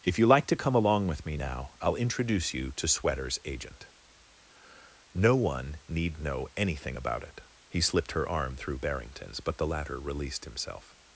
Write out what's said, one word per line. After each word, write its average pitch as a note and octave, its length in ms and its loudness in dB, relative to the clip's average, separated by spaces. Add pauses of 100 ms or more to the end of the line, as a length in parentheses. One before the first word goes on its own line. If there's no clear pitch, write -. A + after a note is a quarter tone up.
If - 140 2
you A2+ 80 8
like C3+ 220 8
to E3+ 80 4
come C3 200 0
along G#2+ 320 6
with D#2+ 180 -2
me D#2 120 -4
now, C2+ 460 -6
I'll F2 140 2
introduce A#2 580 0
you C2 200 -4
to - 140 -4
Sweater's C2+ 580 -2
agent - 420 -10 (1300)
no A2 220 8
one D2 520 0
need E2 320 -2
know C#2 360 -4
anything D#2+ 420 -2
about A#1+ 280 -4
it.' - 180 -16 (280)
He F2 120 0
slipped - 320 2
her D#2 160 0
arm C#2 280 -2
through C2 220 -6
Barrington's, B1 640 -6
but - 180 -4
the D#2 80 2
latter D2+ 340 -4
released D2 440 -6
himself. - 520 -12 (180)